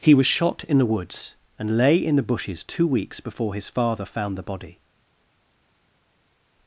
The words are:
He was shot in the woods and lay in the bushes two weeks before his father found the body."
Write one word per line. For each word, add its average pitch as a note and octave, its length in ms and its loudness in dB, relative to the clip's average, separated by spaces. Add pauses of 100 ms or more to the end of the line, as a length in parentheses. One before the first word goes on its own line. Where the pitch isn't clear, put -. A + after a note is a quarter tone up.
He D3+ 140 8
was C3 100 4
shot - 380 -2
in C#3+ 160 2
the B2+ 80 4
woods G#2 480 -4 (240)
and A2 180 0
lay C#3 200 4
in D#3+ 180 0
the C3+ 80 2
bushes G#2 400 -4
two - 240 -2
weeks B2+ 320 -2
before A2 340 -6
his G2+ 160 -8
father A#2 360 -2
found G2+ 320 -6
the F#2 60 -8
body." F2+ 360 -10 (1900)